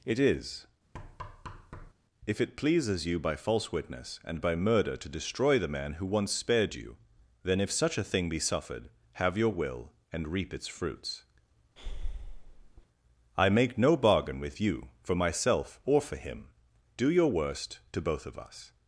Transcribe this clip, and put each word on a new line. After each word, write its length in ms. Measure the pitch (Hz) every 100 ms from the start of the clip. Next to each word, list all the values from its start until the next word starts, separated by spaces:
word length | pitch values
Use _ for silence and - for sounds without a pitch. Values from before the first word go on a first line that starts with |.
"It 160 | - 117
is. 460 | 135 71 - - - _ _ - - - - - - - - - - _ _ _
If 160 | - 107
it 160 | 120 -
pleases 480 | 147 170 117 90
you 140 | 82 85
by 160 | 80
false 380 | 76 - 110 -
witness 480 | 82 69 62 - -
and 160 | - 82
by 140 | 87
murder 420 | 85 98 113 71 65
to 120 | 76
destroy 500 | 76 - - 135 135
the 100 | 80
man 260 | 71 71
who 120 | 78 95
once 260 | 104 101
spared 420 | - - 120 98
you, 240 | 60 55 - _ _ _ _
then 180 | 90 95
if 100 | 98
such 280 | - 165 -
a 60 |
thing 240 | 98 98 87
be 100 | 80
suffered, 500 | - 80 - 62 58 _ _
have 240 | - 90 95
your 140 | 113
will 400 | 90 71 62 58 _ _
and 160 | 82 78
reap 260 | 92 90
its 140 | - -
fruits. 560 | - 85 - - - _ _ _ _ _ - - - - - - - - - - - _ _ _ _ _ -
I 120 | 95
make 280 | 104 127 107
no 180 | 127 165
bargain 440 | 113 87 71 67
with 200 | 71 -
you, 300 | 104 65 57 _
for 140 | - 90
myself 640 | 87 85 127 90 69 - -
or 160 | 147
for 140 | - 67
him, 340 | 69 60 - _ _ _ _ -
do 140 | 131
your 220 | 175 160
worst 480 | 87 71 71 - - _
to 100 | 98
both 240 | 80 76 69
of 120 | 65
us." 360 | - - - _